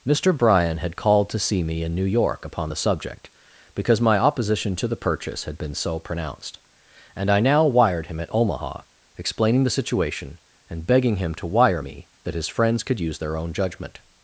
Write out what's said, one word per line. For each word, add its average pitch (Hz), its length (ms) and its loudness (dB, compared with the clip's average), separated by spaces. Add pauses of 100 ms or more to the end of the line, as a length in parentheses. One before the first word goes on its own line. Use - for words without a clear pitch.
Mister 151 300 2
Bryan 90 460 4
had 82 160 -4
called 104 340 2
to 110 100 -4
see 95 220 0
me 82 220 -2
in 82 100 -4
New 92 120 -2
York 98 420 -2
upon 80 240 -6
the 80 80 -6
subject, - 560 -4 (420)
because 107 260 2
my 113 160 4
opposition 104 600 2
to 117 120 -2
the 110 80 -2
purchase - 500 -4
had 78 120 -8
been 76 160 -6
so 82 240 -4
pronounced, - 640 -8 (560)
and 98 160 0
I 101 80 4
now 143 260 4
wired 107 400 4
him 80 140 -8
at 85 120 -8
Omaha 82 500 0 (380)
explaining 117 440 2
the 123 80 2
situation 82 680 -2 (320)
and 85 160 -8
begging 123 300 4
him 87 180 -2
to 87 140 -8
wire 95 340 4
me - 300 -12 (160)
that 78 100 -6
his 82 140 -4
friends 117 340 0
could 120 160 -2
use 82 200 -4
their 78 180 -4
own 82 160 -4
judgment. - 480 -6 (240)